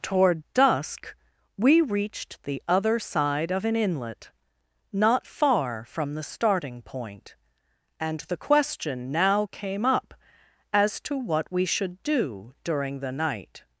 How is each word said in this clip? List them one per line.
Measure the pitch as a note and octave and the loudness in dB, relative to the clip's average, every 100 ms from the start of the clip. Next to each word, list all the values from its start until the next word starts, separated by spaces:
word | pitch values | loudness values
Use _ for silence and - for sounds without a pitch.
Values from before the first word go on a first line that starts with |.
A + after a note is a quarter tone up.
Toward | - F#3+ F#3+ E3 - | 0 4 4 2 -2
dusk | - C4+ C3+ A#2+ - - - _ _ _ - | 4 4 4 -4 -12 -14 -20 _ _ _ 2
we | B3 E4 | 4 6
reached | C#4 G3+ G#3 - - - | 4 -2 -4 -8 -14 -10
the | - C#3 - | -6 -6 0
other | F#3 G#3+ A3+ | 2 2 -2
side | - E3 D3 C#3+ E3 | -2 0 0 0 -2
of | F#3+ | -2
an | A3 | 0
inlet | A3+ G#3 D3+ A#2 A2 - _ _ _ _ _ _ | 0 0 0 -4 -8 -16 _ _ _ _ _ _
not | G3 G#3+ B3 | 2 2 2
far | - - D4 G#3 B2+ A2+ | -2 0 2 4 0 -4
from | A2+ - C#3+ | -6 -4 -4
the | D3 | -4
starting | D3+ - A3+ F#3+ C#3 B2 | -8 0 2 2 -2 -10
point, | - C3+ A2+ G2+ - - _ _ _ _ _ _ | -10 -8 -8 -10 -16 -20 _ _ _ _ _ _
and | D#3+ D#3 | -4 -4
the | - E3+ | -6 -8
question | - D4 - - D#3+ B2+ B2+ | 4 4 4 -6 -6 -6 -4
now | D#3 F#3+ G#3 G#3 | 0 2 2 -2
came | - G3 G3+ | -6 -6 -2
up | A#3+ A3+ _ - _ _ _ _ _ | 0 0 _ -20 _ _ _ _ _
as | G#3 G#3 - | 2 2 0
to | - C#4 | -6 -6
what | A#3 D#3 - | 0 0 0
we | F3+ | -2
should | F#3 - F#3 F3+ | 0 -2 -4 -4
do | - D4+ D#3 G2+ A2+ _ | -2 0 0 -4 -12 _
during | - D3 C#3 C#3 | -2 -2 -2 -4
the | C3 | -6
night. | C3+ D#3+ A2+ - - _ _ | -2 -2 -2 -10 -20 _ _